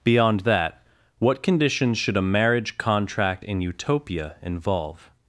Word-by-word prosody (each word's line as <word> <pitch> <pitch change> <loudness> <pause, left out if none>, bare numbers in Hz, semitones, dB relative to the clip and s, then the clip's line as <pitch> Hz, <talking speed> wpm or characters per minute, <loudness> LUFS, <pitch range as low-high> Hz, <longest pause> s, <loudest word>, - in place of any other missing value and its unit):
Beyond 115 -3 +4
that, - - +1 0.4
what 130 +3 +2
conditions 140 - +2
should 105 - 0
a - - +2
marriage 110 +4 +2
contract 100 -3 -1
in 100 -3 -4
Utopia 90 - -4
involve? 85 -2 -5
105 Hz, 125 wpm, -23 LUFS, 95-120 Hz, 0.4 s, Beyond